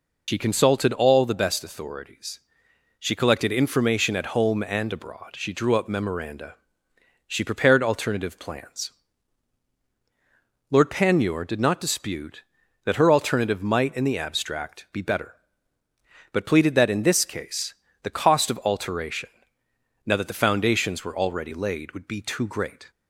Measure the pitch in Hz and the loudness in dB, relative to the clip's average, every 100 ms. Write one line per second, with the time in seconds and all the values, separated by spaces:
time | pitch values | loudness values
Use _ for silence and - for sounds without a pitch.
0 | _ _ - 104 113 104 135 135 123 - | _ _ -6 -2 -2 4 4 6 0 4
1 | 123 131 123 104 92 - - - 76 71 | 6 6 4 0 -2 -2 -8 -12 -12 -12
2 | 71 - - - _ _ _ _ _ _ | -16 -16 -16 -16 _ _ _ _ _ _
3 | - 110 120 113 107 113 139 135 117 110 | -6 0 4 4 2 0 0 2 2 2
4 | - 98 - 120 110 107 92 101 110 92 | 0 -2 -2 0 2 0 -2 -4 -4 -8
5 | - - - - - 92 117 113 101 101 | -10 -16 -18 -10 -10 -4 0 0 0 -4
6 | 101 90 78 73 73 - _ _ _ _ | -4 -4 -8 -12 -16 -18 _ _ _ _
7 | _ _ _ - 110 107 135 131 120 110 | _ _ _ -6 -4 2 4 6 4 -2
8 | - 101 90 - - 73 - - - _ | -4 -4 -6 -8 -12 -12 -14 -12 -12 _
9 | _ _ _ _ _ _ _ _ _ _ | _ _ _ _ _ _ _ _ _ _
10 | _ _ _ _ _ _ _ 135 147 - | _ _ _ _ _ _ _ 4 4 2
11 | 190 180 101 80 87 107 131 175 160 - | 2 4 2 -2 -6 0 0 0 -4 -6
12 | 107 82 78 - _ _ _ _ - 98 | -6 -8 -10 -18 _ _ _ _ -4 2
13 | 165 147 - 127 110 98 101 113 135 127 | 6 4 4 0 0 -2 0 0 0 -2
14 | 135 104 78 - - 76 76 - - 98 | -2 -2 -6 -6 -6 -8 -8 -14 -12 -8
15 | 95 95 - _ _ _ _ _ _ _ | -4 -4 -6 _ _ _ _ _ _ _
16 | _ - _ 104 - 156 156 131 117 104 | _ -20 _ -6 4 4 6 4 2 2
17 | 117 180 - - - - - _ _ _ | 2 0 -2 -8 -10 -10 -10 _ _ _
18 | - - 165 151 - 113 104 101 - 87 | -10 0 2 2 0 -2 -2 -2 -4 -6
19 | 80 - - _ _ _ _ _ _ _ | -6 -10 -12 _ _ _ _ _ _ _
20 | - 101 98 - 110 101 110 110 107 87 | -2 -2 -2 0 2 4 2 0 -2 -6
21 | 85 87 95 87 80 82 101 82 78 98 | -8 -2 -2 -2 -8 -6 -6 -6 -10 -14
22 | 90 110 - - 113 104 90 - - _ | -10 -10 -8 -6 -6 -4 -6 -8 -20 _